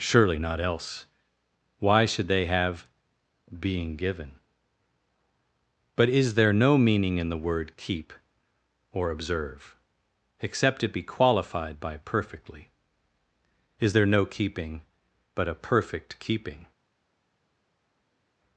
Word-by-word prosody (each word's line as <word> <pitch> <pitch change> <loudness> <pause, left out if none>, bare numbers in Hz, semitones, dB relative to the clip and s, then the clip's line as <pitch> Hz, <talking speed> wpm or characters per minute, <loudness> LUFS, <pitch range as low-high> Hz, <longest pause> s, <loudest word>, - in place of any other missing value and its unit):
Surely 105 -10 +5
not 80 +1 -4
else 85 -1 -5 0.7
why 105 +2 +5
should 110 -3 -1
they 95 -1 +2
have 90 -6 -1 0.7
being 85 -3 -4
given? 85 -4 -5 1.6
But 120 +1 +5
is 130 -2 +3
there 110 -1 +5
no 125 +8 +6
meaning 105 -8 +3
in 85 -1 -3
the 85 - -4
word 80 0 -4
keep, 85 -7 -7 0.8
or 90 -3 -2
observe, 80 -1 -6 0.6
except - - 0
it - - 0
be - - -6
qualified 90 - +1
by 75 -1 -8
perfectly? 75 - -7 1.1
Is 110 -3 +2
there 110 -2 +5
no 100 -1 +4
keeping 85 -7 -6 0.5
but - - -1
a - - -4
perfect - - -2
keeping? 110 0 -6
90 Hz, 110 wpm, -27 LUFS, 80-105 Hz, 1.6 s, no